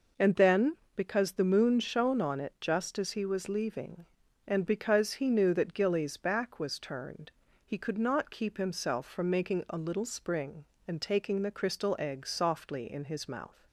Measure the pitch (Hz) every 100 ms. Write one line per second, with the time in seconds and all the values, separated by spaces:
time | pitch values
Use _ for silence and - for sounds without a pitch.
0 | _ - 202 196 190 185 269 339 _ -
1 | 190 208 190 - 185 196 240 240 - 233
2 | 247 262 156 139 143 _ - 165 - -
3 | 190 214 196 190 185 208 220 - 135 -
4 | 170 _ _ _ - 196 185 208 - 214
5 | 214 - 269 226 185 175 - - 196 170
6 | 147 - 175 214 240 - 147 - - 135
7 | 139 - 151 _ _ _ _ 202 - 202
8 | 233 285 - - 214 - 190 170 165 123
9 | - - 180 180 180 185 - 170 160 170
10 | 233 - - 170 135 156 - _ - 165
11 | - 202 - 196 202 - 190 - 202 -
12 | 151 135 135 - 170 156 - 139 117 143
13 | 143 151 - 120 65 _ _